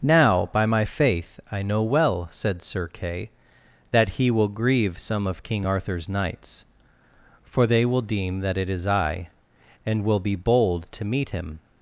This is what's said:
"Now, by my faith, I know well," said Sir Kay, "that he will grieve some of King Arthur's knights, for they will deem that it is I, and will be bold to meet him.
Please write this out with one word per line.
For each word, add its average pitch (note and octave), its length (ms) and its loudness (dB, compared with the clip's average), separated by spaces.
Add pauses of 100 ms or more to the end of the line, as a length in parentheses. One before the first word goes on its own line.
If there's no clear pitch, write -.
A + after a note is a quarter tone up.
"Now, B2+ 440 4
by A2 180 2
my A2 180 2
faith, G#2+ 560 0 (120)
I G2+ 100 -4
know G#2 220 0
well," A2 480 0
said F#2+ 320 -4
Sir F2 240 -6
Kay, F2+ 420 -8 (640)
"that A2 260 2
he B2+ 140 2
will A2 160 4
grieve A2 500 0
some G2+ 300 -2
of F#2+ 160 -6
King G2+ 240 -4
Arthur's F#2+ 420 -2
knights, - 560 -6 (840)
for B2 200 2
they A#2 200 4
will B2 180 0
deem G2 400 -2
that F#2+ 160 0
it F#2 120 -2
is F2+ 160 -4
I, F2 440 -2 (540)
and A2 200 0
will G#2+ 160 2
be G2 160 0
bold F#2 560 2
to - 120 -10
meet B2+ 260 -4
him. D#2+ 320 -8 (200)